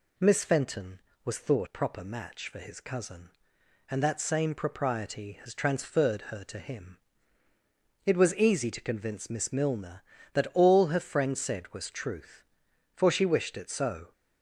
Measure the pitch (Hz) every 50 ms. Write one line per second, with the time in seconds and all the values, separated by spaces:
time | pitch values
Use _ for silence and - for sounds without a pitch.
0 | _ _ _ _ 185 202 196 - - - 175 151 131 - - 104 95 92 92 -
1 | _ _ _ _ _ 127 113 - - - 147 117 90 - - - 143 120 - -
2 | 90 98 113 120 92 87 - - - - - 95 90 101 - - _ - 127 123
3 | 104 - 92 85 87 85 _ _ _ _ _ _ _ _ _ _ _ - 135 135
4 | 139 151 147 - - - 165 156 160 160 151 - - 147 - - 143 131 120 113
5 | 104 - - - 104 101 98 - - 117 - - - 143 139 127 - - - 165
6 | 151 123 107 104 - - 113 101 98 - - 104 - - 131 107 90 90 92 _
7 | _ _ _ _ _ _ _ _ _ _ _ _ _ _ _ _ _ _ _ _
8 | _ 202 190 175 185 165 180 - 214 226 202 147 120 113 - - _ - 117 104
9 | 98 113 104 101 - - 117 110 - - - 135 143 143 127 107 95 87 87 92
10 | _ _ - - - _ _ 139 139 - _ 180 180 180 185 190 196 151 160 180
11 | - - - 147 135 135 135 - - - 117 92 95 - - 98 - - - -
12 | - 131 95 80 - - - - _ _ _ _ _ _ _ _ _ _ _ -
13 | 190 180 - - 190 180 160 117 - - - 107 90 - - - 143 123 95 80
14 | 85 - _ _ _ _ _ _